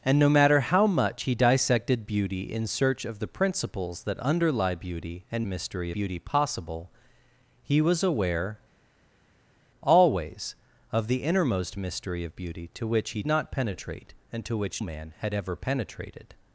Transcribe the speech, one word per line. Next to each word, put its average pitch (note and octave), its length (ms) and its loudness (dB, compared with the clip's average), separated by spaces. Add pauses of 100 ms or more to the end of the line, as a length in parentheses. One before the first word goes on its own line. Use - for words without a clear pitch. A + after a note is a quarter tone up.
And C3+ 140 4
no D3 120 8
matter D3 320 6
how F#3+ 260 4
much C#3 360 0
he B2+ 120 0
dissected A#2+ 720 2
beauty G2 440 -2
in A2+ 140 -2
search C3 400 0
of G#2 140 -8
the G#2 80 -4
principles F#2+ 760 -4
that G2+ 160 -4
underlie C3 560 0
beauty E2+ 560 -8
and A2+ 160 -2
mystery F2+ 460 -4
beauty F#2 260 -4
possible, E2+ 720 -4 (720)
he D3 200 2
was E3 200 2
aware, G#2 560 0 (1200)
always, C#3 760 4 (360)
of A2 160 0
the B2 160 0
innermost C3 540 0
mystery F2 460 -4
of E2 120 -8
beauty E2+ 380 -8
to A2+ 140 -6
which A2 240 0
he G#2+ 140 -4
not D3+ 260 -2
penetrate - 640 -6 (180)
and A2+ 140 -6
to A#2 100 -4
which G#2 280 -2
man D#2 380 -6
had G#2 160 -4
ever F#2 220 -4
penetrated. - 800 -6 (200)